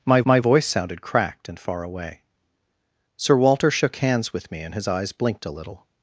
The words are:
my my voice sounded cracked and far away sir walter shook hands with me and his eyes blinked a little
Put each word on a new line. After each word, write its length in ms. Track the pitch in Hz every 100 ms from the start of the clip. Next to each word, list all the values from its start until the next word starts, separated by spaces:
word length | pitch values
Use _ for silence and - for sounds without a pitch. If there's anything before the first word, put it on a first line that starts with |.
my 160 | - 127
my 160 | 127 127
voice 280 | 120 143 -
sounded 340 | - 90 87
cracked 460 | - 120 90 - -
and 120 | 85
far 240 | - 87
away 380 | 87 90 82 82 _ _ _ _ _ _ _ _ _
sir 220 | - - 135
walter 340 | 131 135 160
shook 260 | - 143 -
hands 360 | 131 120 110
with 180 | 90 -
me 100 | 82
and 140 | 80
his 140 | 98 98
eyes 240 | 92 98
blinked 320 | - 120 104
a 60 | 95
little 360 | 76 73 80 _ _